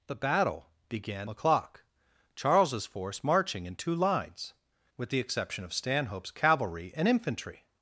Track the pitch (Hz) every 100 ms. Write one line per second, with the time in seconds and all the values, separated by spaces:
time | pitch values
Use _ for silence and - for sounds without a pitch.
0 | - 131 135 175 151 80 - _ _ 113
1 | 107 98 104 107 160 147 - - _ _
2 | _ _ _ - - 180 170 117 - 101
3 | 95 - 139 180 185 98 87 90 170 170
4 | 190 170 80 - - _ _ _ _ -
5 | 123 135 117 - 95 - 90 - 127 139
6 | 123 98 - - 156 156 104 85 90 -
7 | 190 240 233 113 - - _ _